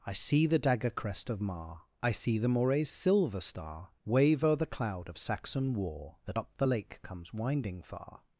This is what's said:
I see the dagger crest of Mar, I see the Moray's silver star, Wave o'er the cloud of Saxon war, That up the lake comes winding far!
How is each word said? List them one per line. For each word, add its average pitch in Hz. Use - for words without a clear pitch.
I 101
see 151
the 156
dagger 127
crest -
of 107
Mar, 82
I 120
see 110
the 113
Moray's 127
silver 180
star, 80
Wave 135
o'er 156
the 151
cloud 95
of 90
Saxon 131
war, 78
That -
up -
the 135
lake 120
comes 87
winding 113
far! -